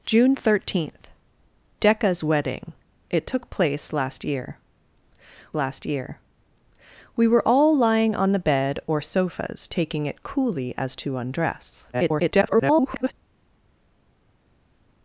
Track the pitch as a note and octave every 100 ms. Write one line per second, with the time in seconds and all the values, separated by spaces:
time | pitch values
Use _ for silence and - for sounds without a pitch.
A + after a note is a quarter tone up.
0 | - A3 B3+ C4+ A3+ G#3 - F3+ D#3 -
1 | - - _ _ _ _ _ _ G#3 A3
2 | G3+ F3 D3+ D3+ C#3+ - - - _ _
3 | _ E3+ - B3+ - - D#3+ D3 - D3+
4 | C3 - D3+ C#3 - - _ _ _ _
5 | _ _ - - - D#3 C3+ - - C#3+
6 | - - _ _ _ _ _ _ - -
7 | - - A3+ A#3 - C4 D4+ D4+ A3+ A3
8 | A3 G#3 G3 G3 D#3+ C3+ C3+ C#3 - D3+
9 | - F#3+ F#3 - - - - - D#3 D3+
10 | D3 - - - C4 D#3+ B2 - C3 -
11 | D3 C3 B2 C3 D#3+ - - - - -
12 | F3 D3+ E3+ G3 - A3 C4+ D#4 C4 -
13 | B3+ - _ _ _ _ _ _ _ _
14 | _ _ _ _ _ _ _ _ _ _